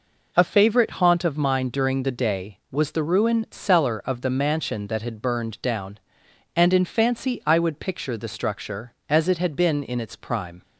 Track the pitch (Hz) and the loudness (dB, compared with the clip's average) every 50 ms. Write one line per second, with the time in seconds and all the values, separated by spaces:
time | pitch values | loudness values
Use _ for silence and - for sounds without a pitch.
0 | _ _ _ _ _ _ _ - 180 - - 208 208 220 202 247 220 - - - | _ _ _ _ _ _ _ 2 2 4 4 4 4 6 4 2 0 0 0 2
1 | 185 175 175 175 - 165 139 151 147 139 131 131 131 127 117 139 135 131 131 135 | 2 2 2 2 0 -2 -2 0 0 0 0 0 -2 -2 -2 0 0 0 0 0
2 | 127 135 123 120 127 110 101 95 92 107 101 _ _ _ 131 143 151 - _ 165 | -2 -2 -2 0 0 0 0 -2 -4 -10 -14 _ _ _ -2 -2 -2 0 _ -4
3 | 151 156 180 196 220 226 233 226 214 _ - - - - 185 170 151 123 113 107 | -2 0 2 2 2 2 0 -2 -2 _ -12 -10 0 2 4 4 4 2 -2 -2
4 | - 127 127 123 123 127 131 131 143 147 151 160 - - 123 104 104 101 113 110 | -4 -4 -6 -2 -2 -2 0 0 0 0 0 -2 -2 -4 -4 -6 -4 -4 -4 -4
5 | 110 120 113 107 113 127 120 120 113 113 104 _ - 127 117 104 95 98 101 - | -4 -6 -8 -4 -4 -2 -2 -2 -4 -6 -8 _ -4 -4 -2 -2 -6 -8 -12 -16
6 | _ _ _ _ _ _ _ _ _ _ _ - 175 180 185 185 185 - - - | _ _ _ _ _ _ _ _ _ _ _ 2 4 4 4 2 2 2 2 0
7 | 226 240 240 - - 254 247 - _ 151 160 170 170 165 143 _ - - - - | 2 2 0 -2 -2 -4 -4 -2 _ 2 2 4 2 0 -2 _ -8 -8 -8 -6
8 | - - 120 107 113 107 - - - 110 101 - - - 101 101 117 123 _ _ | -6 -6 -6 -4 -6 -8 -6 -2 -2 -2 -2 -4 -8 -8 -8 -8 -8 -12 _ _
9 | _ - 151 160 156 175 180 156 180 170 143 135 180 170 147 147 139 - 123 120 | _ 2 2 2 4 2 0 0 0 -4 0 0 0 2 2 0 -2 -2 -4 -4
10 | 113 107 - _ - - 127 107 92 87 87 92 _ _ _ | -4 -6 -10 _ -6 -4 -4 -4 -4 -6 -10 -16 _ _ _